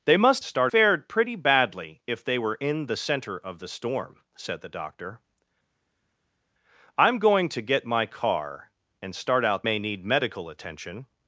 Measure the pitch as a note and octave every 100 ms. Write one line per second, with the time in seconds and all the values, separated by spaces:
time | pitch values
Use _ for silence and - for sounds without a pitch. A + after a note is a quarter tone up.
0 | - F3 A#3+ C4 - C3+ B2+ A3+ G#3+ E3+
1 | - G#3+ A3+ A3+ C#3 C3+ B2 F2+ E2 D#2+
2 | - A#2 - B2 A2 G#2+ C#3+ D3+ C3+ A2+
3 | - C#3+ A2 F#2 F#2+ E2+ E2+ - A#2 B2+
4 | E2 - _ - - E2+ E2 E2+ D#2 _
5 | F2+ A#2 _ _ _ _ _ _ _ _
6 | _ _ _ _ _ _ _ _ _ -
7 | F#3+ A#3+ G#3+ G3 E3+ - G#2+ C3+ A#2 A#2
8 | A2 - A2+ F2 D2 C#2+ - _ _ _
9 | F#2+ - - B2+ A2+ G2 A2+ G#2+ G#2+ G2+
10 | F#2+ C#3 B2+ G2+ E2 D2+ F2 D#2 - F2
11 | C3 _